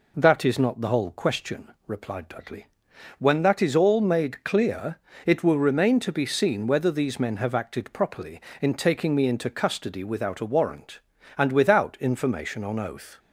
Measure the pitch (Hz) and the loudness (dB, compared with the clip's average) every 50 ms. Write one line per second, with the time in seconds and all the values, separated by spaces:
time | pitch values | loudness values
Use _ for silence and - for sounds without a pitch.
0 | _ _ _ 147 139 165 151 - - 131 117 - 131 120 - 113 117 107 120 120 | _ _ _ 4 6 6 6 6 2 0 2 2 0 0 0 -4 -2 0 0 0
1 | 101 87 - - - 160 - - - - 92 85 85 - - _ _ - 107 101 | 0 -2 -8 -4 -2 -2 -2 -2 -8 -10 -12 -12 -12 -20 -20 _ _ -10 -10 -10
2 | - - 98 92 82 _ - - - - - - - _ _ _ _ _ _ - | -8 -10 -10 -10 -10 _ -18 -20 -16 -16 -18 -18 -18 _ _ _ _ _ _ -20
3 | - - - _ 127 139 147 156 165 190 196 - 202 147 123 160 180 202 214 226 | -20 -20 -12 _ 2 2 4 4 4 2 4 4 0 2 4 4 4 4 4 2
4 | 214 190 170 165 156 131 - - _ - - 202 233 208 90 90 98 151 165 _ | 2 2 2 0 0 -2 -6 -10 _ -2 0 0 0 0 -2 -4 -8 -10 -10 _
5 | _ _ - - - - 170 - - 170 156 143 143 143 135 151 180 226 262 247 | _ _ -20 -4 0 0 0 4 4 2 4 4 2 2 2 4 2 4 2 2
6 | - 202 160 156 143 - - - - 156 117 101 107 117 139 156 160 180 151 151 | 0 -2 -4 -4 -4 -4 -2 0 0 0 0 -2 0 0 0 2 2 0 0 0
7 | 147 139 123 - 131 117 107 92 120 123 123 117 - - - 123 104 - - - | -2 -2 -2 -2 -2 -2 -2 -2 -4 -2 -2 -2 -4 -4 -8 -8 -8 -8 -4 -4
8 | 202 - - - 85 78 82 - - - - - - 139 139 - - 175 160 - | -4 -4 -4 -12 -12 -12 -14 -18 -20 -20 -8 -2 -2 -2 -2 2 0 0 0 2
9 | - 160 147 143 135 127 120 117 - 120 - - - 190 - - - 104 87 95 | 0 0 2 2 2 2 0 -2 -4 -8 -4 -2 -4 -4 -4 -4 -8 -10 -8 -8
10 | 92 104 113 104 113 98 92 - 113 107 123 160 147 87 71 73 - - - - | -8 -6 -6 -4 -4 -6 -6 -6 -6 -2 0 0 0 -2 -4 -12 -18 -20 -20 -20
11 | _ _ _ _ _ - - - 139 135 131 143 135 151 208 196 110 - - - | _ _ _ _ _ -14 -2 0 0 2 4 4 6 6 6 4 4 0 -6 -4
12 | 139 127 127 - - 135 110 78 73 - - 113 101 101 107 110 104 87 69 - | -2 -2 -2 0 -2 -2 -2 -4 -6 -8 -8 -6 -6 -4 -4 -4 -6 -8 -10 -12
13 | - - - - _ _ | -18 -20 -20 -20 _ _